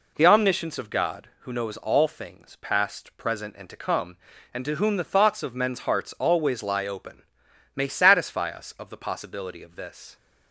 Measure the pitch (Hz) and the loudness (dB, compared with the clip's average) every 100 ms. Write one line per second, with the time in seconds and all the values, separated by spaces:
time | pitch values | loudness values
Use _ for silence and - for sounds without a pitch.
0 | _ - 165 214 208 175 165 - 110 101 | _ 4 6 6 4 0 -4 -8 -4 -2
1 | 85 90 - _ - 120 113 104 - 127 | -2 -4 -16 _ -8 -4 -4 -6 0 2
2 | 156 - 92 92 - - - 104 104 - | 2 -2 -14 -14 -20 -18 0 0 0 -4
3 | - _ 117 113 107 - 92 - - 160 | -16 _ -4 -4 -6 -12 -16 -10 -2 0
4 | 87 90 - - - 127 131 147 214 202 | -2 -12 -20 -20 -12 -8 -6 0 0 0
5 | 165 196 214 208 139 123 127 123 - 104 | 2 4 4 2 -8 -2 -2 -2 -2 -2
6 | - - 135 175 151 120 101 98 101 98 | -2 -2 2 2 2 -2 -2 -2 -2 -6
7 | - - _ _ _ _ _ - 139 - | -10 -18 _ _ _ _ _ -6 -4 6
8 | 185 196 - - 85 90 - - 107 110 | 6 6 2 -4 -4 -6 -16 -14 -14 -8
9 | - 92 95 101 92 85 85 92 90 - | -6 -6 -8 -8 -8 -10 -14 -12 -12 -12
10 | - - _ _ _ | -20 -20 _ _ _